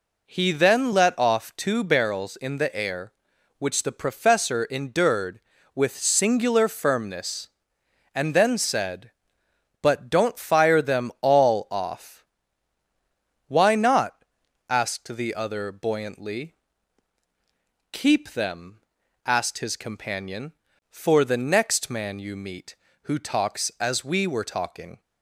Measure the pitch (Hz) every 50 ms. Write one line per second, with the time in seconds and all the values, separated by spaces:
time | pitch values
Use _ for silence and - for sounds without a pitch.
0 | _ _ _ _ _ _ - - 180 185 165 143 165 190 220 247 269 254 202 190
1 | 180 180 - - 123 117 113 113 - - _ - - 190 214 233 226 170 156 131
2 | 117 107 101 95 98 98 - - 131 131 143 135 151 143 - 104 107 98 92 90
3 | 92 104 _ _ _ _ _ _ _ _ _ _ 139 139 - - - 139 123 -
4 | - 139 - - - 226 233 208 - - 127 117 117 - 135 135 139 131 113 165
5 | 180 160 120 101 95 90 92 - _ _ _ _ _ _ _ 135 135 127 - -
6 | - - - - 190 214 247 240 226 247 233 226 220 220 - - - 147 135 120
7 | 110 101 92 87 - - - - - _ _ _ _ _ _ _ _ _ _ _
8 | _ _ _ 135 143 156 139 170 208 240 254 208 - - - 113 98 92 90 92
9 | - - _ _ _ _ _ _ _ _ _ _ _ _ _ _ - 147 139 -
10 | 135 120 - 170 220 240 - - - - 165 156 160 160 160 156 143 131 135 127
11 | 120 117 - _ - 135 139 143 135 123 113 104 - _ 101 98 92 85 85 -
12 | - - - _ _ _ _ _ _ _ _ _ _ _ _ _ _ _ _ _
13 | _ _ _ _ _ _ _ _ _ _ 131 156 185 208 220 214 214 240 269 208
14 | 117 - _ _ _ _ _ _ _ _ _ _ _ - 123 123 117 - - -
15 | _ - 120 113 120 113 104 - 110 107 107 104 101 101 98 98 - 113 110 107
16 | 107 104 - - 104 104 104 120 147 165 _ _ _ _ _ _ _ _ _ _
17 | _ _ _ _ _ _ _ _ _ _ _ _ _ _ _ _ _ _ - -
18 | - 277 302 294 294 - - 127 107 95 87 85 87 90 107 _ _ _ _ _
19 | _ _ _ _ _ - 123 120 117 - - - 131 113 - _ - 117 107 -
20 | - 113 101 95 98 95 95 107 135 156 _ _ _ _ _ _ _ _ _ -
21 | - 170 156 147 139 123 127 120 123 143 175 214 226 - - - - - 123 113
22 | 104 101 98 101 98 101 101 98 98 98 92 90 - - - _ _ _ _ _
23 | _ - 143 147 - - - 113 101 107 _ - - - _ _ 113 123 127 120
24 | - 131 170 190 196 180 139 113 101 - - 98 87 - _ - 82 87 87 _
25 | _ _ _ _